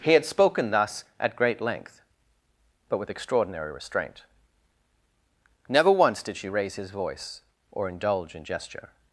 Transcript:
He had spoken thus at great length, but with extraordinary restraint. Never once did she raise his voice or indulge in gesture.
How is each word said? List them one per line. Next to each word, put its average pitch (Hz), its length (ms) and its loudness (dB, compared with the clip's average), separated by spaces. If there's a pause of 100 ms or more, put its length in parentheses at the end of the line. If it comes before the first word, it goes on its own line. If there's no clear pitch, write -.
He 156 120 4
had 151 120 8
spoken 165 460 2
thus 104 320 0 (160)
at 113 160 -2
great 120 260 0
length, 107 400 -8 (880)
but 110 80 0
with 101 120 -8
extraordinary 92 640 -2
restraint. - 540 -8 (1400)
Never 156 240 6
once 160 300 4
did 104 160 -8
she 101 100 -10
raise 98 280 -2
his 95 140 -10
voice 92 520 -8 (280)
or 98 180 -6
indulge 90 460 -4
in 78 120 -14
gesture. - 460 -10 (220)